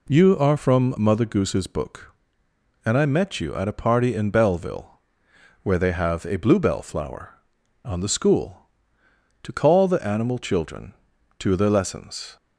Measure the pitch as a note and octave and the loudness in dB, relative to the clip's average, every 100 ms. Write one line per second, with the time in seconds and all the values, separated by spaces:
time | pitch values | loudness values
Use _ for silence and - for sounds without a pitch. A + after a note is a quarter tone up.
0 | - C#3 F#3+ F#3 C#3+ D3 - C3 B2+ A#2 | 2 4 6 4 2 0 2 2 2 2
1 | G#2+ G#2+ A2+ G2+ G2 G2 F2 - - - | 2 2 0 0 0 -2 -2 -6 -8 -12
2 | - _ _ _ _ _ _ _ A2+ B2 | -20 _ _ _ _ _ _ _ -2 0
3 | D3+ D3 G3+ - D#2 A1 G2 - A2+ A#2+ | 2 0 -2 -4 -6 -4 -6 -2 0 2
4 | B2 G#2 G#2 A2+ A2 F2 C#2+ G1+ - _ | 0 0 0 2 2 0 -6 -12 -14 _
5 | _ _ _ _ _ _ G#2 F2+ F2+ F2 | _ _ _ _ _ _ -2 2 2 0
6 | E2+ E2+ E2 F#2+ G#2+ G3 A#2 B1 - - | -2 -4 -4 -2 2 2 2 -2 -6 -8
7 | C#2 - - _ _ _ _ _ B2+ F2 | -8 -12 -16 _ _ _ _ _ -8 -6
8 | G2+ - G3+ C#3 A#1 - _ _ _ _ | -4 0 2 2 0 -14 _ _ _ _
9 | _ _ _ _ - - D3 F3+ F#3+ F3+ | _ _ _ _ -14 0 4 4 2 0
10 | G#2 G#2 A#2+ B2 - F#2+ D2+ G1+ A1+ _ | -2 -4 -4 -6 -2 -2 -2 -10 -16 _
11 | _ _ _ _ G#2+ F#2 G#2 G#2 F#2 - | _ _ _ _ 0 2 2 2 0 -10
12 | - - - - _ | -14 -16 -16 -20 _